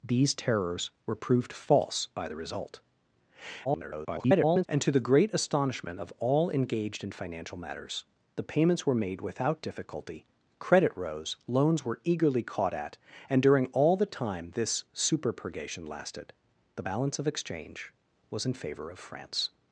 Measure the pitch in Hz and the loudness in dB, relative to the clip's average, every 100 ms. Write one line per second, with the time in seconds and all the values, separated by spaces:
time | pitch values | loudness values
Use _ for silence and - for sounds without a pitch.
0 | 110 120 139 - - 107 90 90 - _ | 0 2 4 2 0 2 0 -4 -8 _
1 | - 110 - 123 117 - - 143 - - | -6 -6 2 2 2 -14 4 4 4 -6
2 | - - 80 78 82 104 - - _ _ | -6 -6 -6 -8 -6 -8 -8 -14 _ _
3 | _ _ _ - - - 131 143 71 76 | _ _ _ -18 -16 -8 -2 -2 -4 -8
4 | 78 80 123 185 151 180 185 147 147 139 | -6 0 4 6 6 4 2 0 2 2
5 | 117 139 214 165 - 151 135 - - 92 | 6 6 6 0 0 0 0 -4 -10 -10
6 | 87 - 120 143 175 135 127 113 107 - | -12 -4 0 2 2 0 0 -2 -4 -6
7 | 101 - 92 82 85 90 78 73 73 - | -8 -8 -10 -8 -10 -10 -10 -10 -10 -12
8 | - _ _ - - 147 165 175 - 123 | -12 _ _ -10 -4 2 4 4 2 0
9 | 95 95 98 - 131 160 107 98 - 78 | 0 -4 -8 -2 -2 -2 -6 -8 -8 -10
10 | - 80 _ _ _ _ - 185 156 - | -10 -14 _ _ _ _ 6 6 6 0
11 | 87 78 80 - - 123 151 160 - - | -6 -6 -8 -10 0 2 4 2 -2 -4
12 | 170 170 160 123 - - 92 80 76 - | 0 2 4 2 -2 -2 0 -2 -8 -12
13 | _ - - 131 135 139 127 135 151 190 | _ -20 2 6 6 6 4 2 4 4
14 | 208 - 117 90 85 117 113 - - - | 0 -2 -4 -4 -6 -4 -2 -4 -8 -6
15 | - 156 120 - 95 78 73 - 78 73 | -2 0 0 -2 -8 -8 -10 -10 -10 -10
16 | - - - _ _ _ _ - 95 101 | -10 -12 -14 _ _ _ _ -8 -4 -2
17 | 139 - 147 147 - 85 78 82 - _ | -2 -2 -4 -4 -8 -10 -10 -14 -16 _
18 | _ _ _ 110 127 123 78 71 78 92 | _ _ _ -4 -2 -2 -6 -8 -10 -12
19 | - 69 67 - - _ _ | -14 -14 -8 -6 -6 _ _